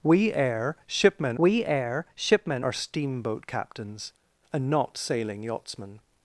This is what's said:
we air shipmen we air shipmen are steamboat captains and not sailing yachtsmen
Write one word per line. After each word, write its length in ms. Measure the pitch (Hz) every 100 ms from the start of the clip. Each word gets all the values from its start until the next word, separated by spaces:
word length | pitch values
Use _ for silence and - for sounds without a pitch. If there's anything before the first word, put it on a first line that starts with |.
we 300 | 151 175 220
air 440 | 143 131 113 123 - -
shipmen 500 | - 196 - 131 120
we 280 | 170 226
air 420 | 214 143 120 131 - -
shipmen 460 | - 208 - 131
are 100 | 127
steamboat 720 | - - 160 143 127 113 110 -
captains 640 | 117 - - 104 107 - _ _ _ _
and 160 | 147 131
not 260 | 151 127 -
sailing 440 | - 123 107 104
yachtsmen 580 | 113 113 - - 98 107 _ _